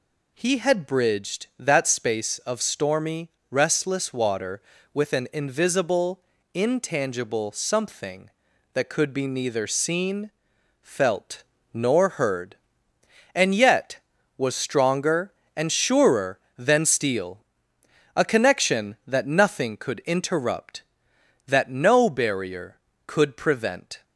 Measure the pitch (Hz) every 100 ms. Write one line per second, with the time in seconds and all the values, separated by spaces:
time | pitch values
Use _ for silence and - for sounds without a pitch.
0 | _ _ _ _ 233 269 262 233 139 135
1 | 117 104 101 - - - 127 147 - -
2 | 123 110 - - - 123 - - 147 156
3 | 156 160 165 _ _ 127 156 - 185 185
4 | - 123 107 95 92 101 _ - _ 143
5 | 147 135 123 156 143 131 175 180 170 175
6 | 175 185 _ _ _ 170 220 254 - 151
7 | 135 123 113 113 104 - - 214 214 -
8 | 98 92 98 _ _ _ _ 127 123 -
9 | 147 131 135 131 127 113 104 - - 175
10 | 185 202 208 _ _ _ _ _ _ -
11 | 131 101 _ - _ _ _ 113 120 156
12 | 190 - 117 90 92 - _ _ _ _
13 | _ - _ - 190 196 254 156 - -
14 | _ _ _ - 131 - - 147 131 135
15 | 143 165 196 _ _ - 160 - - 262
16 | 262 117 92 95 _ - 123 151 160 -
17 | 143 117 90 95 _ _ _ _ _ _
18 | _ - 180 220 247 262 - 123 104 104
19 | - 131 127 160 202 - 120 104 - 123
20 | - 170 180 165 117 92 - - _ _
21 | _ _ _ _ - 135 - 131 175 247
22 | 233 131 113 95 92 90 90 _ _ _
23 | - - 147 - 160 131 110 90 _ -
24 | _